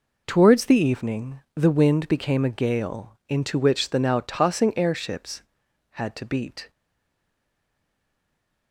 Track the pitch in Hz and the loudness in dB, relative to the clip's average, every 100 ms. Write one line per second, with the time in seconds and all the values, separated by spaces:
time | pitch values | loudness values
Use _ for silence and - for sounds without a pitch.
0 | _ _ - 175 190 240 - 254 143 123 | _ _ -4 4 6 6 4 2 2 -2
1 | 113 110 123 135 _ - 165 147 147 151 | -4 -6 -10 -14 _ 0 2 4 4 2
2 | 156 151 - 135 135 113 120 120 101 107 | 0 -4 0 -2 -2 -2 -2 -2 -4 -10
3 | - _ _ 139 135 143 139 131 - 131 | -14 _ _ -4 -2 0 2 2 -2 0
4 | 131 123 - - 165 - 220 - 175 160 | 0 0 -4 0 0 2 0 0 -2 -2
5 | - - - - _ _ _ _ _ - | -8 -10 -12 -18 _ _ _ _ _ -8
6 | 120 - 113 135 120 - - _ _ _ | -8 -8 -6 -6 -6 -14 -20 _ _ _
7 | _ _ _ _ _ _ _ _ _ _ | _ _ _ _ _ _ _ _ _ _
8 | _ _ _ _ _ _ _ | _ _ _ _ _ _ _